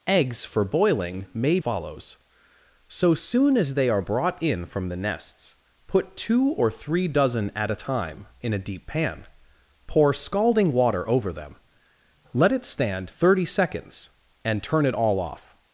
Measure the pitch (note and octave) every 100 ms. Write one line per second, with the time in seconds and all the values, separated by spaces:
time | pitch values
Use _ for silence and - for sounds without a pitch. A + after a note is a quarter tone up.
0 | - F#3+ C3 A#2+ - A2 G2 D#3 G#3 B2+
1 | F2 F#2 G2 A2 C3+ F#3 C3 G2 D#2+ D2+
2 | - - _ _ _ _ _ _ _ -
3 | F3 D#3+ - A#3+ C#4+ C4 C#3+ C3+ B2+ G#2
4 | F2+ A2 E3+ - D#3+ F#2 F2 G2 F#2 F2
5 | G#2 D#2+ - - - - _ _ - F#3+
6 | - - - A#3 C4+ - A#2 - - E3+
7 | F3+ C#3+ C3+ A#2+ G2+ G#2+ G#2+ G#2 - C3
8 | E2+ - - _ A#2+ G2+ F#2+ F#2 - D#3+
9 | D3 D2+ - - - _ _ _ - D#3
10 | D3 C3+ - G3 A3+ A3 F#3 B2 B2 F#2
11 | F2+ B2+ G2 D#2+ D2 - _ _ _ _
12 | _ _ _ A#2+ F3+ B3+ - - A#2 F#2+
13 | F#2 - F3 F#3+ F3 - F3+ D#2+ - -
14 | - _ _ _ A2+ G#2+ - D#3+ C#3+ A2
15 | A2+ G2 E2 - - _ _